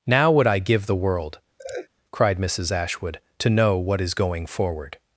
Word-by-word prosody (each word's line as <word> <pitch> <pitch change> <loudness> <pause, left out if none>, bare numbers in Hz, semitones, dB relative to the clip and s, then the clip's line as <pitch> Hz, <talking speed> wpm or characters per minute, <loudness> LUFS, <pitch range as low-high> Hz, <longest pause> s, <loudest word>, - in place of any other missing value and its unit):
'Now 140 +6 +6
would 145 -5 +5
I 100 -4 +3
give 100 +1 0
the 100 - 0
world,' 90 -5 -3 0.7
cried 95 -1 +1
Missus 90 -2 -2
Ashwood, 85 -3 -4 0.2
'to - - +1
know 110 -3 +3
what 100 +2 -2
is 90 -1 -2
going 90 -5 -3
forward.' 80 0 -6
95 Hz, 175 wpm, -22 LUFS, 90-110 Hz, 0.7 s, Now